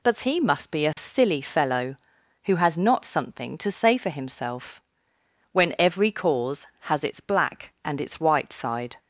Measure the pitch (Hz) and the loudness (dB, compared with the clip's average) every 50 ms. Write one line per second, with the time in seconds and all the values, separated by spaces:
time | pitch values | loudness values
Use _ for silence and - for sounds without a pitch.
0 | _ 240 226 - - 247 294 349 311 185 143 - - - - 156 147 151 151 - | _ 0 0 2 -2 -2 0 2 2 2 2 0 -2 -4 -2 0 0 0 0 -2
1 | - - - - 254 208 165 139 131 - - 160 147 131 127 123 123 131 135 _ | -6 -2 2 2 2 4 2 -2 -4 -2 0 0 2 2 0 -2 -2 -4 -8 _
2 | _ _ _ _ _ _ _ _ _ - 190 165 175 170 156 170 185 226 262 - | _ _ _ _ _ _ _ _ _ 0 2 4 4 2 2 2 2 2 2 2
3 | - - - 160 131 - - - 123 120 139 165 - 202 196 - - 226 247 247 | 0 -2 -2 -2 -4 -4 -10 -10 -10 -10 -8 -6 -4 -4 -2 2 2 2 2 2
4 | - 190 139 143 131 127 - - 131 120 123 127 - - - - _ _ _ _ | -2 -4 -4 -4 -8 -8 -6 -6 -6 -6 -6 -8 -10 -14 -20 -20 _ _ _ _
5 | _ _ _ _ _ _ _ _ _ _ _ 190 175 170 - - 175 180 170 185 | _ _ _ _ _ _ _ _ _ _ _ 2 2 2 4 4 4 4 4 4
6 | 208 220 208 - - 175 143 123 120 131 143 - - - _ _ - - 156 143 | 0 0 0 0 0 2 2 2 0 -2 -4 -6 -10 -12 _ _ -2 -2 -2 0
7 | - - - - _ - 202 190 147 - - _ - - _ _ - 156 147 139 | 0 -4 -6 -8 _ 0 0 0 0 0 -4 _ -20 -20 _ _ -6 -6 -4 -4
8 | 147 - - - 160 156 151 139 - _ - - - 123 117 120 120 120 - - | -4 -6 -6 0 2 2 2 2 0 _ -8 -6 -4 -4 -4 -4 -6 -8 -12 -16
9 | _ | _